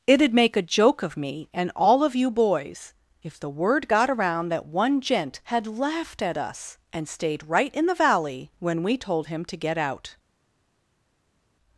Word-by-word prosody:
It'd 280 0 +6
make 235 -2 +5
a 205 - +2
joke 215 - +4
of 175 - -5
me 145 +1 -8
and 180 -1 -3
all 255 +6 +5
of 300 -4 +1
you 255 0 +1
boys 225 -2 -1 0.3
if 160 -3 -15
the 145 - -8
word 195 - 0
got 225 +4 +4
around 175 -9 -1
that 165 -1 -3
one 220 - +1
gent 245 - -2
had 235 -2 -3
laughed 290 +9 -4
at - - -3
us - - -9
and 160 -2 -7
stayed 155 0 -5
right 175 - 0
in 305 +4 0
the 365 -1 -1
Valley 155 - +2
when 170 -2 -2
we 220 +8 0
told 170 - -4
him 160 +1 -7
to 185 - -10
get 160 -1 -4
out." 140 -5 -5
195 Hz, 185 wpm, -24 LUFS, 160-255 Hz, 0.3 s, It'd